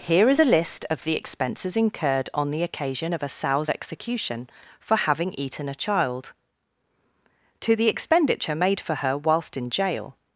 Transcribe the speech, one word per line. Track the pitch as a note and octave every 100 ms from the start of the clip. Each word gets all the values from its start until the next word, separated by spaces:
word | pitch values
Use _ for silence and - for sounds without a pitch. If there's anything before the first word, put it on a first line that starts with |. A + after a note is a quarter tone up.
Here | - E3+ A#3
is | C#4
a |
list | D4 E3 E3+ - -
of | D#3
the | D#3+ D#3+
expenses | - - B2+ - F#3
incurred | A3 A3 - D3 C3+ C3
on | - C#3+
the | D3+
occasion | E3+ - C#3 C3+ E3
of | E3+
a | C#3+
sow's | - D3 C#3 D#3
execution | - - D#3+ - A#3+ - A#2 B2 - - -
for | -
having | A3 - C#3 - -
eaten | C#3 - C#3+
a |
child: | C#3 - G3+ C3+ B2 - _ _ _ _ _ _ _ _ _ _ _ _ _
To | -
the | A3 A3+
expenditure | - - E4+ D4+ - -
made | D#3 F#3 G3
for | - D3
her | C3+ C#3
whilst | D#3 D#3+ - C3+
in | B2
jail | D3+ G3 B2+ G2+ - _